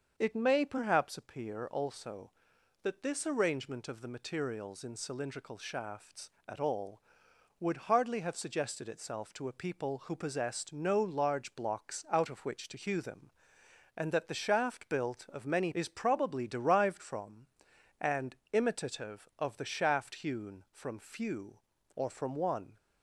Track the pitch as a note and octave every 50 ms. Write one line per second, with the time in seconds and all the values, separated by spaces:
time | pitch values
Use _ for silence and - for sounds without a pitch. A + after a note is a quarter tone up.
0 | _ _ _ _ A3 G#3+ - A3+ A3+ B3+ C4+ D4 D4 C#4 - C4 A#3 G#3+ F3+ D#3
1 | C#3 - - - _ - - C#3 A#2 A2 G#2 G#2+ A#2+ - - C#3 C#3+ C#3 - -
2 | - A#2+ G#2+ G2 F#2+ - _ _ _ _ _ _ _ _ _ _ _ G3 F#3+ _
3 | - C4+ C#4+ - - D#4+ D4 A#3+ G3 E3+ D3 C3+ - - C3+ A#2+ - - B2 A2+
4 | A#2+ B2 B2 A#2+ - - - D#3+ C#3+ C3 A2+ G#2+ G#2 G2 G2 - - A#2+ A#2 -
5 | - - C3 B2+ C#3+ C#3 - C3 - - A#2+ G2+ - - - C3 A2+ G#2+ G#2 G#2
6 | - - _ - - - _ _ _ - G#2 - C#3+ D3+ B2 G2+ G2+ G2 G#2 -
7 | _ _ _ _ _ _ _ _ _ _ _ _ E3+ E3 E3 - - - A3 A#3+
8 | B3 A#3 A#3 A3 E3 F3 D#3+ - - D3+ - D#3+ C#3+ B2 - - B2 A2 - -
9 | - - A#2+ G#2+ G#2+ - _ - C#3 C3 B2 - - F3+ E3+ _ C#3+ C#3 C#3 C3
10 | - - E3 - - D3+ C3 C#3+ B2 A#2+ - - - - D#3 D3 D#3+ F#3 G3+ G#3
11 | A3 F#3+ D3+ C#3 C#3+ C#3+ C#3+ C#3+ C3 - _ - A#2 A2 G#2+ G#2+ _ - - -
12 | - D#4 F#3+ D#3+ D#3+ D3+ C3+ - - C#3 - - - - - C3+ - G3+ G3 F3
13 | - - G#2+ G2+ - - _ _ _ _ _ _ - - - - - _ _ -
14 | D#3+ D#3+ D#3 D#3+ - - D#3 - - - G#3 A3 B3 B3+ - - - _ D#3+ C3+
15 | B2 A#2+ B2 - - - - C#3+ A2+ C#3 D#3+ F3+ F#3 E3+ D3 E3+ E3 - _ -
16 | - A#3 C4 C#4+ C#4+ G3 C#3+ C3 A#2+ A2 C3 B2 A#2+ D3+ F3+ G3+ G3+ G3 F3 -
17 | - - C3+ G#2+ G2+ G2+ G#2+ A2 B2+ _ _ _ _ _ - - _ _ _ _
18 | - D3 C#3+ C#3 C3 B2+ - _ _ _ - A3 A#3 A#3+ - - - C#3+ - -
19 | B2 G#2+ G#2 G#2 - _ _ - D3+ C3+ A2+ - C#3 - - - F3+ D3+ D3 C#3
20 | - - - - - D#3 C3 A2+ G#2+ G2+ G2 F#2 - _ _ - - C3+ A2 G#2+
21 | - - - - A3+ A3 E3 G#2+ G2 G#2 G#2 _ _ _ _ _ _ _ _ -
22 | C3+ B2 - - D3 C3+ C3+ C#3+ F3 F3+ D3+ A2 F#2 E2 G#2 _ _ _ _ _